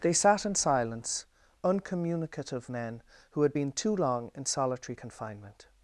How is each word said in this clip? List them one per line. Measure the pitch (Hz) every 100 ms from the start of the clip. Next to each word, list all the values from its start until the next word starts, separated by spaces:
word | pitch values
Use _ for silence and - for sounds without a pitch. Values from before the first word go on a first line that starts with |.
They | 175
sat | 170 202 208
in | 208
silence, | 196 160 131 117 113 - - - _ _ _
uncommunicative | 180 196 - 180 170 170 160 - 139 127 -
men | 123 117 117 _ - _
who | 151
had | 147
been | 147 139
too | - 214
long | 202 143 120 117
in | -
solitary | 135 - 131 127 -
confinement. | 123 117 - 110 104 101 - - _